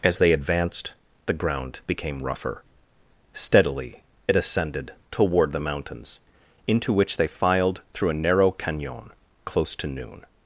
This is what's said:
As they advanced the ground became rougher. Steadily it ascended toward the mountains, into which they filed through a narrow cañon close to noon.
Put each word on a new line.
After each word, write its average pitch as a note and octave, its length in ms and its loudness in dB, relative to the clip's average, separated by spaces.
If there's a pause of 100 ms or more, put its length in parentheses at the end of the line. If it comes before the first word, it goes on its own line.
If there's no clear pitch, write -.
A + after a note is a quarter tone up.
As F2 140 2
they F2 140 6
advanced E2+ 640 0 (340)
the G2 60 -2
ground C#2+ 520 -6
became D2 380 -6
rougher. B1+ 400 -8 (720)
Steadily C2+ 680 2 (260)
it F#2 80 0
ascended D#2+ 580 0 (180)
toward F2 400 2
the D2 80 -4
mountains, C#2+ 600 -8 (480)
into A2+ 260 0
which G2 240 2
they E2 120 2
filed F#2 540 0 (120)
through F#2 180 0
a - 20 -2
narrow F#2 380 4
cañon D#2 580 -8 (360)
close - 320 -2
to - 100 -6
noon. C2 400 -10 (180)